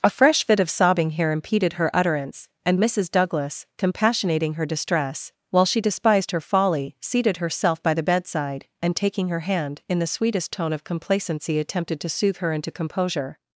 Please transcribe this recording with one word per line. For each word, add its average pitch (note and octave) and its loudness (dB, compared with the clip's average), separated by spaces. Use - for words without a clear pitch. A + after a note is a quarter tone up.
A G#3 6
fresh D4 4
fit G#3 4
of F3+ 2
sobbing F3 2
here D#3 0
impeded F3 0
her E3 0
utterance; D3+ -2
and F3+ 2
Missus G#3 0
Douglas, E3 -2
compassionating F3+ 0
her D#3+ -2
distress, D3+ -4
while F#3 4
she A3+ 0
despised G#3 2
her E3+ -2
folly, E3+ 0
seated A#3 0
herself E3 -2
by D#3+ 2
the D#3 0
bedside, D#3 -2
and F3 0
taking G3 -2
her E3+ -2
hand, D#3+ -4
in F3 0
the E3+ 2
sweetest A3+ -2
tone D#3+ -2
of D3+ -6
complacency E3 -2
attempted E3 -4
to E3+ -6
soothe G3 0
her E3 -2
into D#3 -4
composure. D#3 -4